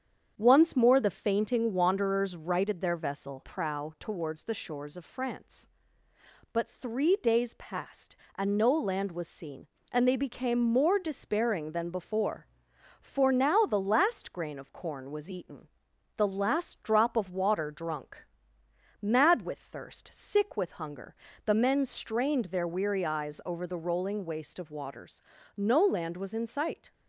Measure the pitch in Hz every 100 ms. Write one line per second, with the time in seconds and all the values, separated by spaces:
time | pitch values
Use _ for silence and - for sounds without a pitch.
0 | _ _ _ - 226 277 330 262 233 262
1 | 208 - 208 196 214 233 226 185 175 190
2 | 196 196 196 175 160 180 190 185 175 170
3 | 156 143 143 135 - - 160 147 151 -
4 | - 196 160 160 - 214 - 147 147 180
5 | - - 262 175 _ - - _ _ _
6 | _ _ - - _ 226 226 _ 247 240
7 | 302 403 233 226 240 - - 185 139 -
8 | - - - - 196 202 226 311 208 190
9 | 196 170 175 - 151 135 - _ _ 247
10 | 254 262 269 - 247 240 233 233 302 392
11 | 339 - - 208 233 185 151 160 170 175
12 | - 220 196 151 _ _ _ _ - _
13 | - - 262 254 269 381 349 208 190 226
14 | 415 - - 180 156 139 139 - 170 139
15 | 131 151 151 185 - 147 - _ _ _
16 | _ - 202 196 202 302 - - - 214
17 | 240 233 180 185 190 196 151 147 165 151
18 | - - - _ _ _ _ _ _ _
19 | 202 247 302 320 175 139 - 143 - -
20 | - - - 415 - - 180 - 151 147
21 | - _ - - - 214 247 277 269 -
22 | - 226 277 285 180 180 175 175 202 196
23 | 165 156 151 151 - 170 175 175 170 175
24 | 190 208 165 160 151 - 160 151 139 127
25 | 90 - _ - - - 202 269 392 196
26 | 165 170 196 220 233 - 320 - - _